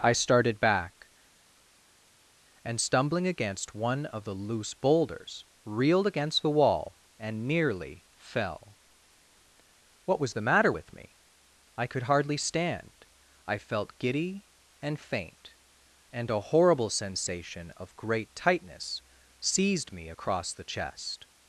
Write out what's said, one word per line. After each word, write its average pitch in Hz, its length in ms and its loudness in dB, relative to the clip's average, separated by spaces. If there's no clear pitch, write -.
I 120 100 6
started 120 460 4
back, 98 520 0
and 117 160 -4
stumbling 147 460 2
against 110 480 -4
one 123 320 -2
of 110 180 -8
the 104 120 -6
loose 104 400 -6
boulders 143 720 0
reeled 143 400 2
against 156 380 -2
the 156 60 4
wall 131 460 4
and 110 300 -6
nearly 101 580 -2
fell. - 600 -6
What 180 140 0
was 131 140 -2
the 107 120 -4
matter 185 260 4
with 85 240 -4
me? - 220 -20
I 120 100 -2
could 127 160 -4
hardly 143 340 2
stand. - 720 -4
I 104 120 -2
felt - 400 -4
giddy 165 460 -2
and 147 160 -4
faint, - 560 -8
and 120 180 -4
a 107 100 2
horrible 156 480 4
sensation 90 880 -6
of - 180 -14
great 110 400 -4
tightness - 680 -2
seized 190 540 0
me 82 160 -12
across 90 440 -4
the - 120 -12
chest. - 640 -8